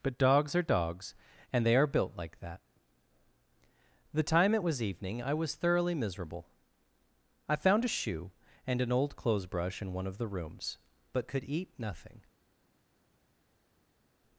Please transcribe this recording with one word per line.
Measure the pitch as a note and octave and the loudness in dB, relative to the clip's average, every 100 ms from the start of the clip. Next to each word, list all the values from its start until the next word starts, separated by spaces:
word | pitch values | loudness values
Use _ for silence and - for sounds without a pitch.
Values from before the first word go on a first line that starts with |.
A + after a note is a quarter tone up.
But | C#3 B2 | -4 2
dogs | C3 C#3 D3+ | 4 6 4
are | F3 | -2
dogs, | E3 G2+ E2 F2+ - - - - - | 2 2 2 -4 -12 -18 -20 -20 -2
and | B2 | 2
they | A#2 | 4
are | A#2+ D3 | 4 4
built | C3+ F2+ G2 | 2 0 -4
like | E2+ - | -10 -8
that. | F2 E2+ _ _ _ _ _ _ _ _ _ _ _ _ _ _ _ | -12 -12 _ _ _ _ _ _ _ _ _ _ _ _ _ _ _
the | D3+ | -4
time | D3 D#3+ G3 | 2 4 4
it | G#3+ | 2
was | E3+ C3 | 0 0
evening | G#2+ F2+ F#2+ A#2 | -2 -2 -4 -4
I | B2+ | -4
was | D3+ D#3+ - | -2 -4 -2
thoroughly | F3 F3 F3 | 0 2 0
miserable. | E3+ G#2+ F#2 E2 E2+ - _ _ _ _ _ _ _ _ _ - | -2 -2 -4 -8 -8 -12 _ _ _ _ _ _ _ _ _ -4
I | D3+ | 2
found | F#3+ G#3+ | 4 4
a | A#3 | 2
shoe | - - E2 F2 _ _ - - | -2 -2 -4 -6 _ _ -12 -4
and | B2 | 0
an | B2 | 2
old | B2 C#3+ - | 2 2 0
clothes | A#2+ G#2 F2+ | 0 0 0
brush | F2+ F2+ - | -2 -2 -2
in | F#2+ | -4
one | F2+ F#2+ | -2 -4
of | G2+ | -4
the | A2+ | -4
rooms, | F#2+ D#2+ G2+ - - _ _ _ | -4 -6 -8 -10 -10 _ _ _
but | C3 - | -6 -2
could | C3+ | -6
eat | - D3+ F#3 - | -2 -6 -6 -8
nothing. | A2 - - A2 _ _ _ _ _ _ _ _ _ _ _ _ _ _ _ _ _ _ _ _ _ | -6 -6 -14 -20 _ _ _ _ _ _ _ _ _ _ _ _ _ _ _ _ _ _ _ _ _